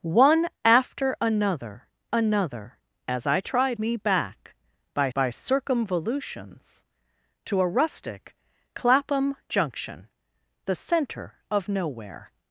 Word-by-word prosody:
One 275 - +6 0.2
after 255 +3 +5
another 195 - -1 0.3
another, 195 - -1 0.3
as 125 -1 -2
I 140 +4 +2
tried 250 +3 0
me 225 +2 -1
back 195 - -2 0.4
by 140 -2 +2
by 135 -2 +2
circumvolutions 240 - -3 0.6
to 195 -3 0
a 185 - +3
rustic 310 - -2 0.4
Clapham 275 +2 +2
Junction, - - -2 0.6
the - - +1
centre 330 -7 -3
of 205 -3 0
Nowhere. 150 - -5
215 Hz, 100 wpm, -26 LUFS, 160-260 Hz, 0.6 s, One